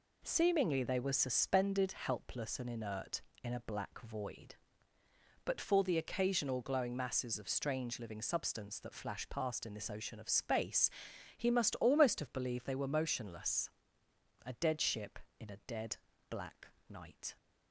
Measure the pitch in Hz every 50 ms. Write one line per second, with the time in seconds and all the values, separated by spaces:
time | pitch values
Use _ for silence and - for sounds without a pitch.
0 | _ _ _ _ - - - - 330 349 339 320 247 170 143 135 127 117 131 127
1 | 120 139 131 - 131 127 - - - - - 190 196 196 196 196 190 185 - -
2 | - - 127 - - - - 123 113 - - - 120 123 120 113 110 104 98 95
3 | - - - - - - _ - - 120 120 123 - - 107 104 98 - - -
4 | - 113 113 107 104 92 - - 143 - - - _ _ _ _ _ _ _ _
5 | _ _ _ _ _ _ _ - _ - 170 - - - 202 196 190 185 175 165
6 | 156 - - - 190 196 190 - 156 139 127 127 120 - 135 131 123 123 123 127
7 | 127 123 - - - 117 107 107 101 - - - - 147 135 131 127 120 - -
8 | 117 110 110 107 110 - - 160 - - - - 104 101 - - - 104 - -
9 | - 120 104 - - - - 139 131 127 117 - - 110 101 104 - - 107 107
10 | - - - 104 - - - - - - - - 90 92 - - - - - -
11 | - - - - - - - _ - 240 240 240 226 - - - - 240 285 302
12 | 302 233 - - 151 - - 131 127 127 123 123 - - 131 131 139 135 147 156
13 | 160 160 - - 110 98 85 98 - - - - - - _ _ _ _ _ _
14 | _ _ _ _ _ _ _ _ - 131 127 _ - 156 160 151 - - - 113
15 | 104 98 _ - - _ _ _ 107 107 101 98 _ - 113 110 113 113 - -
16 | _ _ _ _ _ _ 117 101 95 85 - _ - - _ _ _ - 101 92
17 | 82 80 - _ - - - _ _ _ _ _ _ _